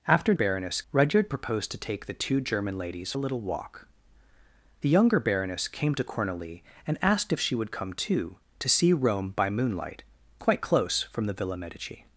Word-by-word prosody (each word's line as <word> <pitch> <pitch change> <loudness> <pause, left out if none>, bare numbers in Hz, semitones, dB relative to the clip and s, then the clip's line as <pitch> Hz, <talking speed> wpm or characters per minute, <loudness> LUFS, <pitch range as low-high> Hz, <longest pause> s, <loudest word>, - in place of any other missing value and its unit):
After 215 - +6
baroness, 95 - 0
Rudyard 150 +10 +4
proposed 115 -6 -3
to - - -5
take - - -7
the - - -6
two 135 0 0
German 100 -6 -2
ladies 90 0 -6
a 135 - -4
little 135 -3 -3
walk. 95 - -7 0.9
The 145 - +1
younger 210 +6 +6
baroness 95 -2 -1
came 150 -1 -1
to 130 - -1
Cornélie 85 -7 -5 0.2
and 155 0 -2
asked 205 -1 +3
if 145 - -1
she 125 - +1
would 110 -2 -3
come 95 -1 -6
too, - - -2 0.2
to 130 - -2
see 175 +6 +7
Rome 105 - +1
by 100 0 0
moonlight, 105 -5 -3 0.4
quite - - +2
close, - - +2
from 110 - -3
the 100 - -2
Villa 95 0 -5
Medici. 85 -2 -10
110 Hz, 185 wpm, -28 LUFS, 95-140 Hz, 0.9 s, see